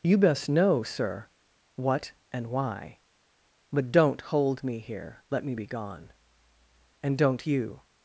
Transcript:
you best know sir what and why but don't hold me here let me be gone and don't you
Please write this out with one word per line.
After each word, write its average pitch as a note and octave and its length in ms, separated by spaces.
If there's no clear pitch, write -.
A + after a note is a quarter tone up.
you F3+ 140
best F3 320
know D#3+ 320
sir G#2 460
what C3 380
and A#2+ 160
why A2+ 540
but C3+ 180
don't D3+ 300
hold C#3 420
me A#2+ 160
here - 500
let - 160
me C3 100
be A2 140
gone G2+ 460
and C#3 140
don't C3 300
you C3 340